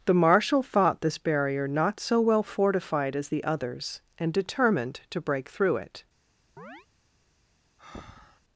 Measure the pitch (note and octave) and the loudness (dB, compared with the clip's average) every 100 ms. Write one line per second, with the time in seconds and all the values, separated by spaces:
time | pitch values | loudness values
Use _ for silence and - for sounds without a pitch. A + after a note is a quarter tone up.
0 | - F3+ E3 F#3+ - C#4 B3+ G3+ F3+ - | 4 4 6 4 4 0 2 2 2 2
1 | D#3+ - E3+ D3+ C#3 C#3 C#3 C#3+ E3+ - | -4 -2 -2 0 0 -2 -2 0 -2 -2
2 | - A#3 A3+ A3 G#3 - G3 F#3+ - D3+ | -2 2 4 2 0 0 2 0 -2 -2
3 | C3+ C#3+ C#3+ D3+ - D#3 B2 C3 - - | -2 -4 -4 -4 -2 -4 -4 -8 -12 -12
4 | _ _ E3 F3+ F#3+ - A#3+ E3+ A#2+ C3+ | _ _ -2 -2 -4 0 2 2 -2 -10
5 | _ E3 D3+ C#3 C3 - F#3+ A#2 - - | _ -8 -4 -4 -6 -2 0 0 -4 -18
6 | _ _ _ _ _ - - - _ _ | _ _ _ _ _ -20 -18 -20 _ _
7 | _ _ _ _ _ _ _ _ - - | _ _ _ _ _ _ _ _ -18 -16
8 | - - - _ _ | -16 -20 -20 _ _